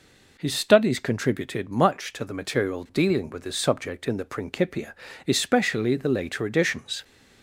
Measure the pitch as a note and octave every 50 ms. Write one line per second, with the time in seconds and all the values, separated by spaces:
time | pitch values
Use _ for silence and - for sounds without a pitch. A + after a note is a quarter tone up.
0 | _ - - - - - - - - C#3 - - - - G#3 A3 G#3+ F#3 B2+ -
1 | - - A2+ G#2+ - C3+ A#2 - F2+ - - A2 F#2+ G2+ G2 A#2 E3 G3 - -
2 | - - - - A2+ G2 G2 F#2+ - - - A#2+ G#2 F#2+ F2+ F2+ F2 - - -
3 | E3 G3 F3+ A#2+ F2 D#2 D#2+ F2 - F#2 - - - C#3+ A2+ - - G2 F2 -
4 | - - A2 G2 F2+ - - - F#2+ E2+ - - - - - - D#2+ - - -
5 | - - - - - - D3 - - - B3 B3 - - - A2+ A2 A#2+ C3+ C3+
6 | - C#3+ C3 G2+ F2 E2 - - A2+ G#2 G#2+ D#3+ E3+ - - - - - - -
7 | - _ - - - - - -